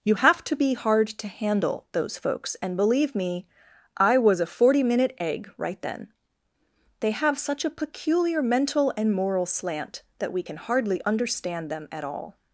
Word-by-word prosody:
"You 215 Hz, -1 st, +4 dB
have 320 Hz, -, +6 dB
to 305 Hz, -, -1 dB
be 275 Hz, -2 st, +2 dB
hard 220 Hz, -2 st, +3 dB
to 215 Hz, -1 st, -8 dB
handle 210 Hz, +1 st, -1 dB
those -, -, -3 dB
folks -, -, -3 dB
and 185 Hz, 0 st, -4 dB
believe 250 Hz, +8 st, +3 dB
me, 180 Hz, -2 st, -3 dB, 0.5 s
I 235 Hz, +6 st, +6 dB
was 210 Hz, -7 st, +5 dB
a 170 Hz, -, +2 dB
forty 260 Hz, +9 st, +4 dB
minute 250 Hz, +2 st, +2 dB
egg -, -, -5 dB
right -, -, -5 dB
then. -, -, -8 dB, 0.9 s
They 215 Hz, -1 st, +1 dB
have 290 Hz, +4 st, +1 dB
such 290 Hz, +1 st, -3 dB
a -, -, +1 dB
peculiar 315 Hz, +2 st, -1 dB
mental 270 Hz, +3 st, +2 dB
and 215 Hz, 0 st, +1 dB
moral 190 Hz, -1 st, 0 dB
slant 170 Hz, -3 st, -5 dB, 0.2 s
that -, -, -4 dB
we 180 Hz, -1 st, -2 dB
can -, -, -10 dB
hardly 220 Hz, -6 st, -1 dB
understand 205 Hz, -7 st, -2 dB
them 155 Hz, -1 st, -8 dB
at 155 Hz, -2 st, -8 dB
all. 140 Hz, +1 st, -8 dB
220 Hz, 175 wpm, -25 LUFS, 185-275 Hz, 0.9 s, have